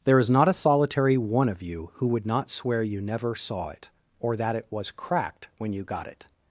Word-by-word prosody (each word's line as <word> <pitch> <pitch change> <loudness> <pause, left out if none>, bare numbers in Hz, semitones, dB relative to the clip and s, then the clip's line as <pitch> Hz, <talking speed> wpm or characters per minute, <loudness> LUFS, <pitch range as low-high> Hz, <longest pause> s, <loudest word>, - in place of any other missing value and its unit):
There 135 -1 +5
is 125 -1 +3
not 135 +4 +6
a 190 - +5
solitary 145 -4 +5
one 125 +2 +1
of 95 -6 -6
you 85 -1 -11
who 125 - -2
would 120 -2 -2
not 115 +5 -2
swear 120 -3 +2
you 105 -2 -5
never 115 +3 -5
saw - - -1
it, - - -18 0.3
or 120 0 -3
that 115 0 -3
it 115 +1 -7
was 105 -2 -4
cracked - - -5
when 110 -2 -6
you 100 0 -8
got - - -9
it. - - -19
115 Hz, 230 wpm, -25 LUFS, 105-130 Hz, 0.3 s, not